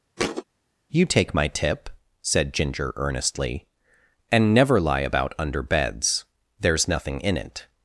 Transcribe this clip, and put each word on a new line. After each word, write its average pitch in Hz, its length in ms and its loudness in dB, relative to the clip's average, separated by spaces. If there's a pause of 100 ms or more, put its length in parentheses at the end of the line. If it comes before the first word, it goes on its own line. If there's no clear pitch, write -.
(920)
"You 170 120 4
take - 280 2
my 76 140 2
tip," - 420 -4 (320)
said 71 320 0
Ginger, 69 440 -2
earnestly, 67 720 -4 (600)
"and 110 240 4
never 127 280 6
lie 71 200 0
about 67 380 -2
under 71 240 -4
beds. 64 640 -2 (340)
There's 82 300 0
nothing 69 320 -4
in 95 160 -2
it." - 300 -10 (180)